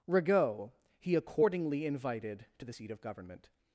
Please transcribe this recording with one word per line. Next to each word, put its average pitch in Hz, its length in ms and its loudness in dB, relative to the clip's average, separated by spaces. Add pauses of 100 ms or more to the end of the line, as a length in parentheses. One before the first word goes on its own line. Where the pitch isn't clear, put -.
Rigaud 156 640 2 (280)
he 180 140 0
accordingly 160 720 2
invited 117 640 -4 (100)
to - 80 -12
the 120 100 -12
seat 110 200 -12
of 107 100 -10
government. 92 480 -12 (260)